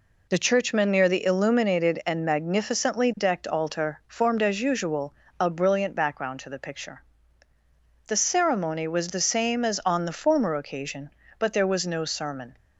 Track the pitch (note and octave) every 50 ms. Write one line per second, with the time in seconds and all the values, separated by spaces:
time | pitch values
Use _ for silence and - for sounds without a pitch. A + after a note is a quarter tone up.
0 | _ _ _ _ _ _ - E3+ - - A#3+ B3 A#3+ - - A3 G3+ G3+ G3 F#3+
1 | F#3+ F3+ F#3 F#3 - F#3 F#3 F#3 G3+ G#3+ A#3 A#3+ A3+ G3+ F#3 F3 E3 E3+ D#3+ -
2 | - F3 E3 E3 D#3+ D#3+ D3+ D3+ D#3+ E3+ F#3 G#3 G#3+ - A#3+ - - C4 - A3
3 | B3 B3 A3 - G#3 F#3+ F3+ - - - D#3+ D#3+ D#3+ D3+ - E3 D#3 D#3 D3+ -
4 | _ _ - - A#3 A#3 A#3 A3 G#3+ G#3 G3 G3 A#3 C#4 C4+ G#3+ F#3+ E3 D3+ D3
5 | C#3 D3 _ _ _ - _ _ E3+ F3 E3 D#3+ F3+ F#3+ G3 G3 G3 F#3+ - -
6 | D#3 D3 C#3+ - C#3+ C3 C3 C3+ - C#3 C#3 C3 - D3 C#3+ - - D3+ C3+ -
7 | _ _ _ _ _ _ _ _ _ _ _ _ _ _ _ _ _ _ _ _
8 | _ - A3 G#3 - - - F4+ F4 E4 C4 G3+ F3 D#3+ D#3+ D#3+ D#3+ D#3+ E3 F3
9 | E3+ F3 G3 F#3 E3+ - - A3+ A3+ A#3 A#3 A#3+ A#3+ A3+ G#3 F3 - F#3 F3 F3
10 | E3+ E3+ D#3+ - - D#4 D#4 D4+ A3+ F3 D#3 C#3+ C#3 - - C3+ C#3 C#3+ - C#3+
11 | C#3+ D3 _ _ _ - - _ A3+ A3 - G#3+ G3 F#3+ F#3+ F3+ D#3+ F3+ E3+ D#3+
12 | D#3+ D3+ - - D#3 D3 C#3+ C3 B2 A#2 - _ _ _ _